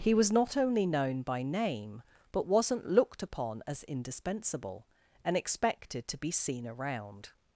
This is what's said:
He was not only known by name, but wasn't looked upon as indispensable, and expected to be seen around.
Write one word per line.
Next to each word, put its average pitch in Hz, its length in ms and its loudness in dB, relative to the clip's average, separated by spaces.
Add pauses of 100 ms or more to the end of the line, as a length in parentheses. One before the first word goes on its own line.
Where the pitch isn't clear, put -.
He 220 140 6
was 214 160 6
not 240 260 4
only 247 300 2
known 135 340 0
by 127 220 -4
name, 131 580 -4 (300)
but 180 160 -2
wasn't 226 420 2
looked 214 320 4
upon 117 460 -6
as - 160 -6
indispensable, 131 1040 -6 (360)
and 175 140 0
expected - 720 -2
to - 100 -8
be 151 140 -4
seen 123 340 -2
around. 113 640 -8 (260)